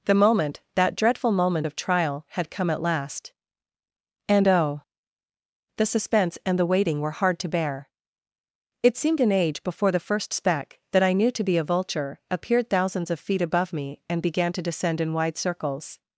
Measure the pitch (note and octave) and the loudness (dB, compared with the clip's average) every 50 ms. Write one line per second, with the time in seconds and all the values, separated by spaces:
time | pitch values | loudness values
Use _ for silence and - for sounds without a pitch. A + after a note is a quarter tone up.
0 | _ - G3 G3+ G3+ A3 A#3 G3+ D#3 D3 C#3 - _ _ _ F#3 F3+ - - - | _ 2 4 6 6 4 4 2 0 -2 -4 -8 _ _ _ 0 0 0 0 2
1 | G#3+ A3+ B3 - - A#3 G#3 F#3 F3+ F3+ F3+ D#3+ D3+ D3+ _ - - - F3+ F3+ | 0 0 0 2 0 0 2 2 2 2 0 0 -2 -4 _ -6 -2 0 0 0
2 | E3+ D3 C#3 D3 - _ - F#3+ E3+ - - - F#3 E3+ D#3 D#3 D#3+ E3+ E3 D3 | 0 0 -2 -6 -10 _ -6 -6 -6 -6 -4 -2 -2 0 0 0 -2 -2 -2 -2
3 | C#3 C#3+ - - - - _ _ _ _ _ _ _ _ _ _ _ _ _ _ | -4 -6 -10 -14 -14 -16 _ _ _ _ _ _ _ _ _ _ _ _ _ _
4 | _ _ _ _ _ - G3+ G3+ G3 F#3+ F#3+ F3+ D#3+ D3 C#3+ C#3+ _ _ _ _ | _ _ _ _ _ 2 4 4 6 6 4 4 2 0 -2 -6 _ _ _ _
5 | _ _ _ _ _ _ _ _ _ _ _ _ _ _ _ - G#3+ - - A3 | _ _ _ _ _ _ _ _ _ _ _ _ _ _ _ -2 -2 0 0 -4
6 | - - - G#3+ F#3+ E3+ - - _ F#3+ F3+ F3+ F3 E3+ F#3 F#3+ G3+ F#3+ D3+ D3 | -2 2 0 2 2 0 -4 -4 _ -2 0 2 2 2 2 0 2 0 -2 -2
7 | D3 D3+ D#3 - F#3+ F#3 F3+ - - D#3+ D#3 E3+ D#3+ D3 C3+ C3+ C#3 _ _ _ | -4 -6 -4 -2 -2 -2 0 -2 -4 -4 -2 -2 -2 -2 -4 -8 -12 _ _ _
8 | _ _ _ _ _ _ _ _ _ _ _ _ _ _ _ _ - B3 A#3 - | _ _ _ _ _ _ _ _ _ _ _ _ _ _ _ _ 2 2 2 4
9 | - D4+ E4 C#4+ B3+ G#3+ G3 F#3+ F3 D#3+ D3 - _ F3+ E3 - G#3 G3 F3+ E3+ | 0 0 2 4 4 4 4 4 2 0 -2 -4 _ -8 -4 0 0 0 0 0
10 | - - G#3 G#3 - - - - _ F#3+ E3 C#3+ - _ - _ _ _ - F#3 | -2 -2 -4 -4 -4 -6 -8 -2 _ 0 0 0 -4 _ -18 _ _ _ 2 2
11 | F#3+ F#3 F#3 F#3+ G#3+ B3 A#3+ - G#3 F#3+ F3 E3 D#3 D3+ F3 F3+ F#3 - - D#3 | 4 4 2 2 2 0 0 0 0 0 2 0 2 0 0 -2 -2 -2 -4 -4
12 | C#3+ C#3 C#3 _ _ _ F#3+ E3+ - - A#3 A#3+ A#3 _ - F#3 F#3 F#3+ - F#3+ | -4 -6 -8 _ _ _ -6 -6 -2 0 0 0 2 _ 0 0 0 0 -2 -4
13 | E3+ - E3+ D3+ _ - G3 F3+ F3 D#3+ F3+ F3 F#3 - - D3+ C#3 C#3 C#3+ _ | -2 -2 -4 -6 _ -4 -2 -2 0 0 0 0 0 -2 -4 -6 -6 -8 -10 _
14 | _ - F3 E3+ D#3+ F3 D#3+ F#3 F3 F3 F3 - D#3+ F3 E3 - - E3+ D#3+ D#3+ | _ -4 -4 -2 -2 -2 0 0 -2 -2 -2 -4 -6 -6 -4 -2 -2 -2 0 0
15 | E3 D#3+ D#3+ D#3+ D#3+ E3 D#3 - - F#3 E3+ _ - C#3+ C3+ C#3+ - - - _ | -2 -2 0 -2 -2 -2 -4 -4 -4 -4 -4 _ -4 -6 -6 -6 -10 -14 -18 _
16 | _ _ _ | _ _ _